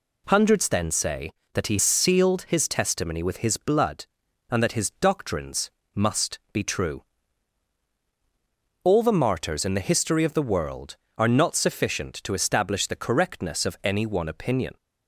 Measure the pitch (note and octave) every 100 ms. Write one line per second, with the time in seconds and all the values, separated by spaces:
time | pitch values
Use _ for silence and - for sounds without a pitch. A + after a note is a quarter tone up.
0 | _ _ - G3+ G#3+ G#3+ - F#2+ E2 -
1 | E2+ C#2+ D2+ _ _ - - G2+ - -
2 | - F#3 F#3 F#3 - E3 - - - -
3 | E2+ E2 F2 - A2+ - - D3+ G2 D2
4 | - _ _ _ _ A#2 A2+ A2+ G2 _
5 | F#3+ F#3+ - D#2 C#2 C#2 - _ _ -
6 | G#2 - - - _ G#2+ G2+ - F2 C#2
7 | _ _ _ _ _ _ _ _ _ _
8 | _ _ _ _ _ _ _ _ F3 G#3+
9 | A#3 F#3+ A#2+ F2 - D2+ G2 F#2+ F#2 E3+
10 | - D#3+ D#3+ D#3+ C3+ F#2 D2 C2 C#2+ -
11 | _ - A2+ B2 E3 - F3 - A#2 -
12 | C2 - - F#2+ - A2+ G2 G2 - -
13 | - B2 F3+ - E2+ D#2+ G2 - G#2 G2+
14 | A2 F#2+ D#2+ - - C3 E2+ - _ _